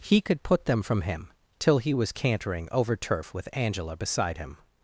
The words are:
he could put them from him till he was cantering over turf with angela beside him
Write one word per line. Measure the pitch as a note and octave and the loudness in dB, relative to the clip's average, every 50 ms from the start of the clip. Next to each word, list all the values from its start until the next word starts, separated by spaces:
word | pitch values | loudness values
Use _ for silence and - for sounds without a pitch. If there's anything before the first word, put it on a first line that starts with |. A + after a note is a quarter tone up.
he | - - G3+ G#3+ | 4 6 4 4
could | - - F3+ D3 _ | 6 2 -2 -2 _
put | - F#3 - - | 2 2 2 4
them | - B2+ A2+ | 0 0 0
from | G2 - A#2 G2+ | 2 0 0 0
him | D#2+ E2+ F2 D#2 D#2+ - _ _ _ _ _ _ | 0 -2 -6 -6 -10 -16 _ _ _ _ _ _
till | - E3 D3 | 4 4 4
he | C3 A2+ D3+ C#3 | 4 2 0 0
was | B2+ A2+ - | 0 0 -2
cantering | - - - C3 A2+ G#2 - G#2 F#2 E2+ E2 - | -2 -2 0 0 0 0 -2 -4 -4 -4 -6 -2
over | - B2+ A#2 A#2 A#2 | 0 0 0 0 -2
turf | - - - G2+ E2 D#2 - - | -4 0 -2 -2 -2 -2 -8 -10
with | F#2 - - - | -10 -10 -6 -6
angela | C3+ B2 A2 F#2+ F#2+ E2 D#2+ D#2+ | -2 -2 -2 -2 -4 -6 -6 -6
beside | - G#2 - - - G2+ E2+ D#2+ - | -6 -4 -4 -2 -2 -2 -2 -4 -6
him | D2+ C2+ D2 - _ _ _ _ | -10 -12 -12 -18 _ _ _ _